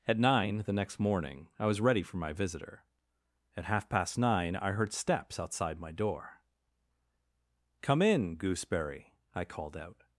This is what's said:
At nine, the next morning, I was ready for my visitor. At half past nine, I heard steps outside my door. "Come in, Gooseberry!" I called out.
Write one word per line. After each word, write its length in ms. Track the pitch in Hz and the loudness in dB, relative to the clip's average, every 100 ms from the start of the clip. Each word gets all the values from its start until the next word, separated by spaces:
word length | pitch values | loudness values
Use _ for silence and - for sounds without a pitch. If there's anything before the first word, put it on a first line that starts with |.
| - | 2
At 100 | 113 | 4
nine, 460 | 123 131 104 104 | 4 4 2 -2
the 80 | 101 | 0
next 260 | 101 98 - | 0 -2 0
morning, 500 | 104 98 71 67 80 - | 2 2 0 -8 -16 -2
I 80 | 107 | 0
was 120 | 104 | 4
ready 220 | 120 113 | 4 2
for 160 | 85 92 | 0 -4
my 160 | 78 | -4
visitor. 520 | 80 95 82 - - _ _ _ _ _ _ _ | -2 -4 -4 -12 -16 _ _ _ _ _ _ _
At 100 | - | -10
half 220 | 87 104 - | -2 -2 2
past 300 | 98 87 - | 0 0 2
nine, 380 | 120 101 85 | 2 4 0
I 160 | 92 98 | -2 -2
heard 220 | 101 107 | 0 -2
steps 460 | - - 170 - - | -2 0 0 -2 -8
outside 400 | 82 - 82 80 | -8 -4 -4 -4
my 120 | 82 | -10
door. 500 | 82 107 78 - - _ _ _ _ _ _ _ _ _ _ _ _ _ _ | -2 -2 -2 -10 -18 _ _ _ _ _ _ _ _ _ _ _ _ _ _
"Come 200 | - 143 | 0 4
in, 340 | 208 190 90 | 4 4 0
Gooseberry!" 800 | 80 95 87 - 87 73 69 - _ _ | -2 -2 -2 0 -2 -2 -8 -16 _ _
I 100 | 92 | -8
called 320 | 87 - 76 80 | -6 -8 -8 -10
out. 240 | 82 - _ | -14 -18 _